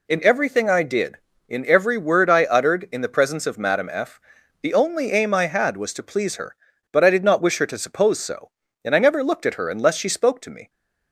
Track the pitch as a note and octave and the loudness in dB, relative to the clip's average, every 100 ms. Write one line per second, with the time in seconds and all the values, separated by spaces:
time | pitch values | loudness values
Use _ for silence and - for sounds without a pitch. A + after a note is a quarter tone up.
0 | _ D#3+ F3 B3 C#4+ B3 A3 F3+ D3+ B2 | _ 2 2 2 0 0 2 0 0 -2
1 | D#2 - _ _ _ A#2+ C3 F3+ G#3 A#3 | -2 -8 _ _ _ -8 2 2 2 -4
2 | D#3 E3+ F3+ E3+ E3 B2 C#3+ F3+ F#3+ B2 | 0 2 4 2 4 2 2 -2 -6 -8
3 | A#2+ - C3+ D#3 D3 G#2+ G2+ G2 F#2 F2+ | -2 0 0 0 -6 -4 -2 -2 -4 -8
4 | A#2+ - _ _ _ _ D#3 F3+ D#4+ E4+ | -10 -14 _ _ _ _ -2 0 0 -2
5 | C4 G#3 G#3+ F#3+ E3+ F#3+ F#3+ G2 G2+ - | -2 -2 0 0 -2 -2 -2 -4 -8 -10
6 | - G#3 G3 - - _ _ _ _ D3 | -6 -6 -4 -8 -12 _ _ _ _ 4
7 | F3+ F#3 G3 F3 E3+ - D3 A#2 - - | 4 4 2 2 0 0 -4 -4 -12 0
8 | G#3 E3+ - - - _ _ _ A#2 D3+ | 0 0 -6 -12 -14 _ _ _ -2 4
9 | C4 D4+ C4+ E4+ B2+ - E2 G#2 C#3 E3 | 4 2 -4 -2 -4 -4 -6 0 0 0
10 | G3 - A#3+ B3+ - C#2+ - _ _ _ | -6 0 0 0 -16 -18 -20 _ _ _
11 | _ | _